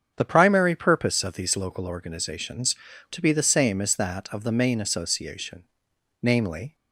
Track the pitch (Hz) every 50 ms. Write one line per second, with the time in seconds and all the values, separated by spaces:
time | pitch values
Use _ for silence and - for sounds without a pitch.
0 | _ _ _ - 117 - - 165 180 202 196 190 180 175 170 - - 185 165 -
1 | - 101 - - - 95 - - 92 90 - 98 95 92 - - 92 90 87 87
2 | - 87 82 82 - - 78 - - - - - 127 - - - - - - -
3 | - _ - - 170 160 151 156 143 - - 160 139 113 98 95 101 98 - -
4 | 110 90 90 95 - - - 104 104 117 110 120 123 127 120 110 101 - - 92
5 | 85 - - - 78 76 - - - - - 85 _ _ _ _ _ _ _ _
6 | _ _ _ _ - 120 120 120 113 90 78 80 107 147 _ _ _ _